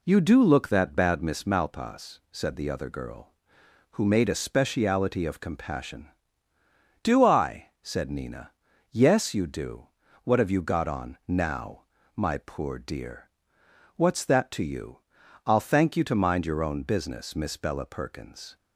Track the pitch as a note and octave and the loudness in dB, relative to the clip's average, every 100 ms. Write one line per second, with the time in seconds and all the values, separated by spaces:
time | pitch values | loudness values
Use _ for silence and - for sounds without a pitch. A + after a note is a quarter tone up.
0 | - G3+ D#3+ B3+ A3 C#3+ - G2 F2+ D2 | 4 4 6 6 8 6 4 0 2 2
1 | F2+ E2 D#2+ D2+ G2+ F#2+ D#2 - A#1 G#1 | 2 2 -2 -4 -2 0 -2 -6 -12 -14
2 | - - _ - E2 C2 C#2+ C2+ C2+ C2+ | -18 -20 _ -6 -6 -4 -6 -6 -8 -10
3 | B1 A#1 - _ _ _ _ _ _ - | -12 -14 -20 _ _ _ _ _ _ -2
4 | G2+ G#2+ A2 - - C3+ C3+ - G#2 F#2+ | 2 4 2 0 -2 -2 0 0 0 0
5 | G2 G2 D#2+ - F#2 D2+ - C#2 - - | -2 -2 -6 -6 -10 -10 -8 -10 -10 -16
6 | D2 _ _ _ _ _ _ _ _ _ | -20 _ _ _ _ _ _ _ _ _
7 | - B3+ A#3 C#3+ D2 A1+ _ _ - F#2 | 2 6 6 6 2 -6 _ _ -8 -6
8 | C#2 C#2+ B1 B1+ - _ _ _ _ A2 | -4 -6 -8 -12 -16 _ _ _ _ 4
9 | C3 A3 - G#2 E2+ D2+ C2 A#1 - _ | 4 4 0 -4 -4 -6 -8 -10 -20 _
10 | _ _ - A#2+ F#2+ F#2+ D#2+ F2 D#2+ C#2 | _ _ 0 2 2 0 0 -2 -2 -6
11 | B1 - - F2+ E2 C2+ A#1 - _ _ | -10 -14 -2 0 0 -4 -10 -16 _ _
12 | _ - F#2 D2 - - D2 C2 - D2 | _ -4 -2 -4 -8 -8 -8 -8 -8 -8
13 | A#1+ A#1+ _ _ _ _ _ _ _ - | -8 -14 _ _ _ _ _ _ _ 0
14 | E3+ - - C3 - - D#2+ C2 G#1+ - | 0 0 2 2 2 -6 -6 -6 -10 -18
15 | _ _ - - - A2 - D3 D#3+ E3+ | _ _ -20 -8 2 2 4 4 4 2
16 | D3 A2 F2+ F2 E2 D#2 D#2 D2 C#2+ G#2 | 0 2 2 2 0 -2 -2 -4 -2 -2
17 | D2+ A#1+ - D#2 D2+ - E2 C#2 C2+ - | -4 -10 -10 -6 -6 -6 -6 -6 -8 -10
18 | C2+ - G#1+ - - _ _ | -12 -12 -18 -18 -20 _ _